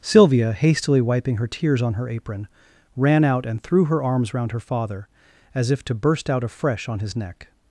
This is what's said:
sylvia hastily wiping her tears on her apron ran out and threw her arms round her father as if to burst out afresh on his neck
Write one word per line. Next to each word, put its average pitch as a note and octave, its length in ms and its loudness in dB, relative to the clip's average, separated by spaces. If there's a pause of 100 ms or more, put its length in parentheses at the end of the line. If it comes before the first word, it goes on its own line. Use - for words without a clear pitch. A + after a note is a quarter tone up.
sylvia C3 520 6
hastily D3 460 2
wiping B2 380 0
her A2+ 100 -2
tears C#3+ 340 0
on A#2+ 120 0
her A#2+ 160 -4
apron G#2+ 380 -10 (500)
ran D3 260 4
out B2+ 220 0
and A2+ 160 -6
threw F3+ 240 2
her D3+ 160 0
arms B2+ 320 -2
round A#2+ 180 -4
her A#2 80 -6
father G#2+ 480 -6 (460)
as B2 160 -2
if C3+ 160 0
to - 80 -4
burst D3 360 -2
out B2+ 140 -2
afresh A#2+ 460 -6
on A2 100 -6
his G2+ 160 -8
neck G2 320 -10 (240)